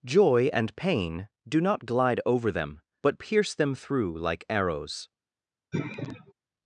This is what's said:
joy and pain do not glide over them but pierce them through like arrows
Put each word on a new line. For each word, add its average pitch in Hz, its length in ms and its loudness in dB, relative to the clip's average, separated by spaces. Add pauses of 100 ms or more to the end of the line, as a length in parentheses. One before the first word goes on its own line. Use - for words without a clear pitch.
joy 131 480 4
and 113 240 -2
pain 98 520 -2 (200)
do 151 140 2
not 190 240 0
glide 120 400 2
over 120 260 2
them 78 300 -6 (220)
but 139 140 2
pierce - 380 -2
them 143 180 0
through 120 440 -2
like 85 320 -4
arrows 85 600 -2 (1600)